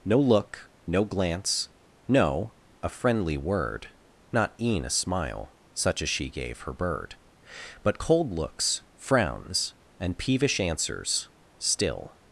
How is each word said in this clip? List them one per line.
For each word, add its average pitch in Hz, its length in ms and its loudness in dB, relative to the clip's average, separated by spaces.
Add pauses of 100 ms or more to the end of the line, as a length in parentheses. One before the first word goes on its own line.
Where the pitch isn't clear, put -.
No 107 160 4
look, 120 520 4 (160)
no 92 180 4
glance, 92 640 -2 (380)
no, 104 460 2 (280)
a - 80 -4
friendly 101 480 0
word, 69 540 -2 (400)
Not 113 280 0
e'en 110 260 0
a 62 40 -8
smile, 67 680 -2 (180)
such - 280 0
as 76 80 -2
she - 200 -4
gave 62 320 -8
her 67 120 -8
bird, 67 440 -6 (680)
But - 180 0
cold 160 340 2
looks, - 500 -4 (120)
frowns, 90 800 0 (240)
and 90 200 -2
peevish 131 420 2
answers, 76 720 -2 (280)
still. - 600 -2 (140)